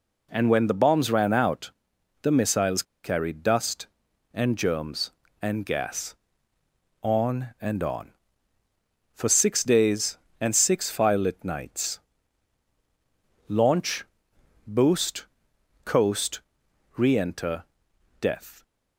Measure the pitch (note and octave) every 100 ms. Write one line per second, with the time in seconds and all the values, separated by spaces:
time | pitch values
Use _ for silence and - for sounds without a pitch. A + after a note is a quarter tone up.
0 | _ _ _ A2+ A#2 A2+ A2 G2 C3 D#3
1 | A#2 A2+ G#2 A2+ A2+ D2+ - _ _ _
2 | _ _ D3 D3 G#2 G#2+ G2 F#2 - _
3 | - F2 E2 D#2 F#2+ A#2 - - - _
4 | _ _ _ - B2 A2 F#2+ D#2 D#2 D2
5 | - _ _ _ G#2 G#2+ G2 D2 B1 -
6 | - - _ _ _ _ _ _ _ _
7 | A2 A2 A#2+ B2+ B2 - G#2+ G#2 D#2+ A#1+
8 | - _ _ _ _ _ _ _ _ _
9 | _ - A#2 - G#3 - B2 A#2 G#2+ G#2
10 | - - _ _ A2+ A2 - F#3 - -
11 | A2 G2+ F#2+ - G2 D2 B1+ - - -
12 | _ _ _ _ _ _ _ _ _ _
13 | _ _ _ _ - G#2 A#2 E3+ - -
14 | - _ _ _ _ _ - G#2+ C#3 F3+
15 | - - - _ _ _ _ _ - C#3
16 | G#2 G2+ - - _ _ _ _ _ -
17 | B2+ B2 F2+ F2+ F2 E2 - _ _ _
18 | _ _ G2 - - - _ _ _